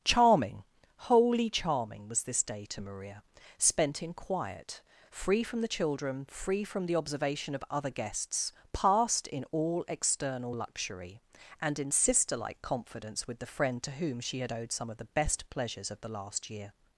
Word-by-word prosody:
Charming, 235 -2 +7 0.3
wholly 235 -1 +5
charming, 115 - -1
was 115 0 +2
this 125 -1 +3
day 105 0 -9
to 105 - -8
Maria, 100 0 -12 0.4
spent 150 -3 +5
in 170 0 -8
quiet, 185 -1 -6 0.3
free 200 +5 +1
from 235 0 -4
the 230 - 0
children, 140 -9 -2
free 190 +8 -3
from 200 -3 -4
the 170 - 0
observation 145 -1 -2
of 135 - -5
other 145 -1 -3
guests, - - -2 0.2
passed 215 +4 +4
in 135 -4 -7
all 165 +2 0
external 130 -6 0
luxury, 95 -4 -7 0.4
and 150 -1 -1
in 140 -1 -4
sister 255 - +6
like - - -8
confidence 110 -5 -5
with 120 -1 -10
the 125 - -8
friend 125 -3 -1
to - - -4
whom 140 -3 -4
she 125 +2 -4
had 125 -2 -4
owed 115 0 -7
some 120 - -2
of 110 - -11
the 115 - -10
best 150 +7 0
pleasures 110 -7 -5
of 105 0 -11
the 115 - -10
last 100 -1 -5
year. 100 -2 -12
140 Hz, 175 wpm, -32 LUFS, 115-170 Hz, 0.4 s, Charming